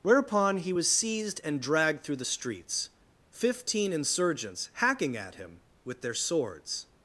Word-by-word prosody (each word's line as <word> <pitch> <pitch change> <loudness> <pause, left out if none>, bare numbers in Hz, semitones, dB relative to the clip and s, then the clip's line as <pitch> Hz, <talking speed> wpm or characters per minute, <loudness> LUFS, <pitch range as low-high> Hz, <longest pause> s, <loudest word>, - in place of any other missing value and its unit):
Whereupon 205 -7 +4
he 185 0 -3
was 175 -2 +2
seized 215 -3 +2
and 150 -2 -3
dragged 155 +3 +2
through 145 -2 -4
the 125 - -6
streets, 110 -8 -3 0.4
fifteen 230 -4 0
insurgents 145 - 0
hacking 240 - +2
at 95 -4 -10
him 85 0 -17 0.2
with - - -10
their - - -4
swords. - - -2
170 Hz, 145 wpm, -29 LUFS, 130-210 Hz, 0.4 s, Whereupon